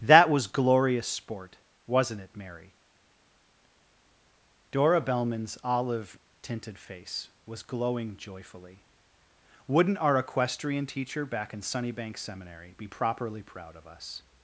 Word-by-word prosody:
"That 160 +8 +11
was 140 -7 +2
glorious 130 +1 +3
sport, 95 -4 -7 0.3
wasn't 120 -4 +1
it, 95 - -19
Mary?" 95 -5 -15 2.0
Dora 155 +5 +5
Bellman's 120 -6 -2
olive 125 -4 -2 0.2
tinted 110 -3 -9
face 95 +1 -9 0.2
was 115 0 -11
glowing 120 -4 -4
joyfully. 95 -1 -16 0.8
"Wouldn't 180 +8 +4
our 145 -3 +4
equestrian 130 +2 -1
teacher 135 +2 -5
back 105 -6 -6
in 105 - -10
Sunnybank 120 0 -5
Seminary 90 -4 -12
be 105 - -12
properly 110 +1 -4
proud 80 -3 -16
of 80 0 -21
us?" 80 0 -12
115 Hz, 115 wpm, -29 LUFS, 100-130 Hz, 2.0 s, That